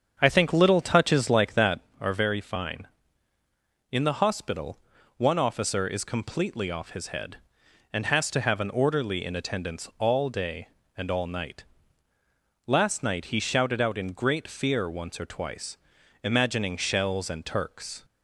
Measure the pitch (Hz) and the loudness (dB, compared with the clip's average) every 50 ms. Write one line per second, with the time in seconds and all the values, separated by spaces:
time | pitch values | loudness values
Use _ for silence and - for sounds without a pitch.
0 | _ _ _ - 143 135 - 185 175 151 - 160 180 185 190 175 - - - 170 | _ _ _ 4 4 6 6 6 4 4 6 6 8 8 6 4 4 6 4 4
1 | 165 - 165 143 120 - 120 110 104 - - 117 110 98 87 - _ _ _ _ | 6 6 2 2 4 4 4 4 4 4 4 4 4 4 4 -2 _ _ _ _
2 | 101 98 95 101 107 104 104 104 - - - 92 92 80 80 80 - - _ _ | -4 -2 0 0 0 0 0 -2 -4 -6 -6 -6 -4 -6 -8 -10 -14 -20 _ _
3 | _ _ _ _ _ _ _ _ _ _ _ _ _ _ _ _ _ _ - 127 | _ _ _ _ _ _ _ _ _ _ _ _ _ _ _ _ _ _ -4 0
4 | 147 151 143 - 196 214 208 - - - 98 - 73 76 - _ _ _ _ _ | 0 0 2 2 2 2 2 -2 -6 -6 -4 -4 -4 -8 -10 _ _ _ _ _
5 | _ _ _ _ 120 139 165 175 139 117 - - 104 - - 101 95 95 95 104 | _ _ _ _ 2 4 4 4 2 0 0 -2 -4 0 0 0 0 0 -4 -6
6 | - - - 113 107 - - 160 180 208 - 117 101 90 85 82 82 - - 95 | -4 -2 -4 -4 -4 -4 -4 -4 -4 -4 -4 -4 -4 -4 -4 -6 -8 -10 -10 -10
7 | - - - - 52 - - - _ _ _ _ _ _ _ _ _ _ - 107 | -10 -6 -8 -8 -8 -8 -14 -18 _ _ _ _ _ _ _ _ _ _ -4 -4
8 | 110 - 143 156 156 - - 143 113 123 107 101 101 101 - 123 131 147 151 151 | 0 2 2 2 0 0 -2 0 2 2 0 0 -2 -4 0 2 2 2 2 0
9 | 123 107 95 90 87 87 90 87 - - - 95 85 85 82 - - - _ _ | -2 -2 -4 -4 -4 -4 -4 -6 -4 -4 -6 -6 -6 -6 -8 -8 -12 -16 _ _
10 | 110 113 123 135 143 135 113 107 90 85 80 80 85 _ _ _ _ _ _ - | 0 2 2 2 0 -2 -4 -4 -4 -4 -6 -8 -12 _ _ _ _ _ _ -8
11 | 92 90 92 90 87 85 87 90 82 - - - - _ _ _ _ _ _ _ | -4 -2 -2 -2 -2 -4 -6 -6 -8 -8 -12 -18 -20 _ _ _ _ _ _ _
12 | _ _ _ _ _ _ _ _ _ _ _ _ _ - 127 165 202 208 - - | _ _ _ _ _ _ _ _ _ _ _ _ _ 2 2 2 2 2 -2 -2
13 | - 113 92 87 - - - 110 - - - 131 127 123 123 113 120 113 101 104 | -2 -2 -2 -2 -4 -2 -4 -2 -2 2 2 2 2 2 2 0 0 0 0 -4
14 | 95 92 90 - 120 131 147 160 - - - - - 135 139 120 95 85 82 85 | -6 -6 -6 0 0 0 0 0 -4 -12 -8 -4 -2 0 0 0 -2 -4 -4 -6
15 | 85 85 - - 87 - - - 87 73 60 - - - - _ _ _ _ _ | -8 -8 -8 -10 -10 -10 -6 -8 -6 -6 -6 -10 -12 -14 -14 _ _ _ _ _
16 | _ _ _ _ - 104 117 123 127 120 - 113 104 92 90 90 - - - 98 | _ _ _ _ -2 0 2 2 2 2 0 -2 -2 -2 -2 -4 -4 0 0 0
17 | 98 98 95 95 92 - 85 80 87 - - 107 87 - _ - - - - - | 0 0 -2 -2 -4 -6 -8 -8 -8 -4 -4 -4 -4 -4 _ -14 -14 -14 -14 -14
18 | - _ _ _ | -18 _ _ _